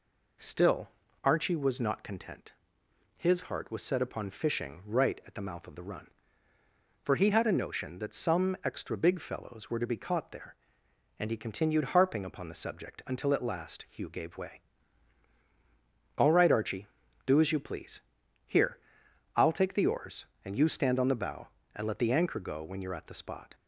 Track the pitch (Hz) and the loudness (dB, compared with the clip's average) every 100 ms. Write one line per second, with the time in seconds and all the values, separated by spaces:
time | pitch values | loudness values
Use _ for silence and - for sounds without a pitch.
0 | _ _ _ _ - - 175 78 - _ | _ _ _ _ -8 2 4 4 -4 _
1 | _ _ 135 160 - 165 139 120 113 - | _ _ 2 2 2 0 0 2 -2 -2
2 | - 95 - 78 - _ _ _ _ _ | -6 -10 -10 -14 -16 _ _ _ _ _
3 | _ _ 170 180 - 85 - 110 - 131 | _ _ 2 2 0 -6 -4 -6 -2 0
4 | 123 110 101 - 117 - 69 78 104 113 | 0 -2 -6 -2 -2 -2 -6 -10 -2 2
5 | 131 - - - 98 87 - 80 90 82 | 2 0 -10 -8 -8 -8 -10 -12 -10 -10
6 | 67 _ _ _ _ _ _ _ _ _ | -14 _ _ _ _ _ _ _ _ _
7 | - 131 202 208 220 160 87 - 78 90 | 0 4 4 4 4 2 0 -4 -8 -8
8 | 107 - - 170 185 185 131 - - 107 | -4 0 2 2 2 -2 -4 -4 -6 2
9 | 160 185 - - - 110 - 117 110 117 | 2 2 -6 -8 -8 -14 -6 -4 -2 -2
10 | - 175 - - - - _ _ _ _ | 0 -2 -2 -14 -14 -20 _ _ _ _
11 | _ _ 110 113 117 - 160 156 135 180 | _ _ -4 -4 -6 -2 2 2 4 4
12 | 185 107 92 - 87 80 95 - 85 - | 4 0 -6 -8 -10 -6 -8 -8 -12 -14
13 | - 131 143 143 123 90 80 - - - | -6 -2 0 0 0 -4 -8 -12 -12 -8
14 | 87 87 82 - 87 - _ _ _ _ | -8 -6 -8 -8 -10 -12 _ _ _ _
15 | _ _ _ _ _ _ _ _ _ _ | _ _ _ _ _ _ _ _ _ _
16 | _ - 135 170 175 120 98 95 104 _ | _ 2 4 6 6 4 2 -6 -10 _
17 | _ _ - 143 156 151 - 87 - - | _ _ 2 4 4 0 -4 -8 -8 -16
18 | _ _ _ _ _ 175 101 - _ _ | _ _ _ _ _ 2 2 -2 _ _
19 | _ _ _ - 139 - 185 208 147 76 | _ _ _ 2 2 4 0 2 2 0
20 | 98 - - _ 98 101 156 - 131 127 | -6 -14 -16 _ -8 2 2 4 2 2
21 | 131 123 85 71 - _ _ - 110 104 | 2 0 -4 -6 -16 _ _ -6 -4 0
22 | 113 139 175 110 90 78 80 98 92 85 | 2 2 0 -2 -6 -8 -6 -6 -6 -8
23 | - - - 82 - - | -8 -12 -10 -12 -14 -20